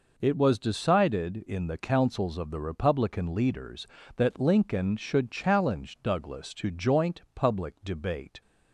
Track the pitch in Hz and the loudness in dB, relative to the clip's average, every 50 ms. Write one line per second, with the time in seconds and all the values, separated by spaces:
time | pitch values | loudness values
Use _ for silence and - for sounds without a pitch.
0 | _ _ _ _ - 135 143 135 139 135 123 - - 113 104 - - - 175 202 | _ _ _ _ 0 0 2 4 4 4 4 2 0 -4 -2 0 2 4 4 4
1 | 202 160 110 92 82 85 95 110 - - 101 92 90 82 80 - - - 135 131 | 4 4 2 0 -2 -2 -6 -8 -8 -6 -4 -4 -2 -4 -4 -6 -2 0 2 4
2 | 131 123 - - 98 87 78 85 82 76 80 78 73 78 76 - - 143 151 135 | 4 2 2 -2 -4 -2 -2 -6 -6 -4 -6 -6 -6 -6 -4 0 2 2 2 2
3 | 113 98 - 92 90 85 82 101 123 131 107 127 127 60 60 - - - - - | 0 0 0 -2 -4 -2 0 0 0 0 0 -2 -10 -12 -14 -14 -16 -18 -20 -20
4 | - - - - 120 123 - - 127 151 190 214 202 - - 95 92 95 104 110 | -20 -18 -2 0 0 0 2 2 2 4 4 4 4 2 0 0 0 0 -2 -2
5 | - - - 139 131 117 - - - 185 202 202 185 139 98 73 67 - - _ | -4 0 0 0 0 0 -8 -2 2 2 4 4 2 0 -2 -4 -8 -12 -16 _
6 | - 110 98 82 71 69 67 65 - - - - - 101 85 85 87 123 135 156 | -2 -2 -2 -2 -4 -8 -12 -12 -12 -14 -10 -4 -4 -4 -4 0 2 2 4 4
7 | 160 175 170 - - _ _ - - 123 110 95 87 76 - _ - 98 90 78 | 2 0 -4 -6 -14 _ _ 0 0 2 2 0 -4 -6 -8 _ -6 -6 -6 -4
8 | - 95 85 69 69 - _ - _ _ _ _ _ _ | -2 -4 -4 -4 -8 -14 _ -20 _ _ _ _ _ _